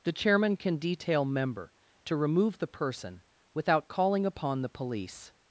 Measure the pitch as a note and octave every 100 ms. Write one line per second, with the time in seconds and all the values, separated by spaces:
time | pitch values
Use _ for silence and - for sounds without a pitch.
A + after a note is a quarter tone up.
0 | - E3 G#3+ G3+ G#3 G3 F#3+ D#3+ E3+ F3
1 | - D3+ C3+ C3+ C3 G#2 E2+ _ _ _
2 | - D3+ D3+ E3 G#3+ - E3 - C#3+ B2
3 | F#2+ F2+ _ _ _ D#3 E3 D#3 - -
4 | F#3+ G3 G3 - C#3+ C3+ B2+ - B2+ A2+
5 | F2+ - - _ _